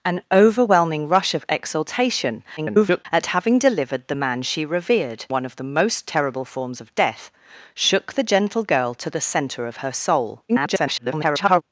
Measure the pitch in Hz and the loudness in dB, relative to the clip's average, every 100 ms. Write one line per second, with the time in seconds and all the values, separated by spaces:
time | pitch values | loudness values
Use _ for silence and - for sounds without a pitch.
0 | 185 180 _ 190 220 214 240 180 170 156 | -2 -4 _ 6 6 6 4 4 4 -2
1 | 151 185 185 156 - 156 - 156 156 - | 2 2 2 -4 -2 -6 -2 -4 -4 0
2 | 254 - 127 113 - - 156 202 202 185 | 0 0 -2 -4 -10 -8 2 2 2 0
3 | - 170 - 180 226 247 269 196 131 135 | 0 -2 0 -2 2 4 4 2 -2 -6
4 | - 139 135 123 123 - 151 175 170 233 | -4 -4 -2 -2 -4 -6 -4 -4 0 0
5 | 135 113 - 131 127 - 135 147 214 - | 0 -8 -4 -4 -4 -8 -4 0 0 -2
6 | - 156 143 127 131 131 127 123 113 - | -2 0 0 -4 -8 -8 -8 -8 -8 -2
7 | 156 - - _ _ - - - - 190 | 0 -2 -18 _ _ -20 -20 -4 0 0
8 | - - 233 196 202 233 214 139 123 120 | -2 -4 2 2 2 -2 0 0 0 -4
9 | 160 156 - - 135 - 117 - 135 123 | -8 -6 -2 -2 -4 -6 -8 -6 -8 -6
10 | - 156 113 107 - 233 147 196 139 - | 0 0 0 -8 -2 -2 0 0 0 -2
11 | 120 151 151 147 196 180 - | -4 -2 -2 2 4 4 4